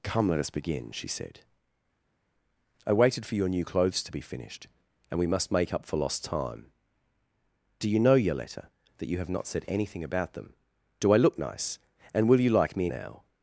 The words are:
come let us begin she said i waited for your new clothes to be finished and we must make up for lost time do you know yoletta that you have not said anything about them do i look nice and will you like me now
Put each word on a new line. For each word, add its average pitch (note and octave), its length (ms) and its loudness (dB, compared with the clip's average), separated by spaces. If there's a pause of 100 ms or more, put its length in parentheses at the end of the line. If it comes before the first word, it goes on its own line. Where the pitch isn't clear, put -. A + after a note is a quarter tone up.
come G#2+ 260 0
let E2 100 0
us C#2+ 100 -4
begin C#2 420 -6
she - 160 -12
said - 340 -12 (1400)
i A2 80 2
waited A2+ 320 4
for - 100 -6
your G2 140 0
new F2+ 160 0
clothes F#2 380 2
to - 100 -14
be C#2+ 80 -6
finished - 460 -14 (440)
and E2 80 -2
we F2 80 2
must F2+ 240 -2
make F2+ 220 0
up - 120 -4
for - 120 -4
lost C#2+ 260 -4
time A#1+ 480 -8 (1080)
do G#2+ 100 -4
you G#2+ 100 2
know B2+ 160 6
yoletta D#2+ 540 -2 (280)
that - 120 -8
you F2 100 -2
have E2+ 100 -6
not - 180 -4
said - 200 -6
anything G2 360 -4
about F2 300 -4
them - 220 -16 (440)
do G2+ 120 4
i G#2+ 60 8
look C3 200 4
nice - 400 -8 (360)
and A2 140 2
will B2+ 140 8
you B2 80 2
like F#2+ 260 4
me F2+ 120 0
now A1 380 -8 (180)